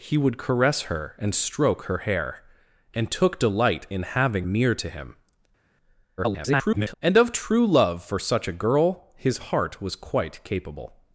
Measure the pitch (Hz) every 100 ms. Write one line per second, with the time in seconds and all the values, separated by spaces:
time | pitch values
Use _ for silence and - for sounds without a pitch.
0 | - 151 139 117 - 123 131 147 - 80
1 | 73 - 104 - - - 143 95 - 90
2 | - 92 67 - - _ _ _ _ 113
3 | 113 - - - 113 98 117 82 - 98
4 | 90 127 135 101 90 104 127 110 80 -
5 | 65 - _ _ _ _ _ _ _ _
6 | _ - 95 95 92 139 - 104 107 -
7 | 160 196 240 - - 226 233 151 95 85
8 | - 98 - 120 - 87 104 143 170 180
9 | _ - 135 120 - 165 82 - 98 -
10 | - 131 82 - - 95 - 71 60 -
11 | _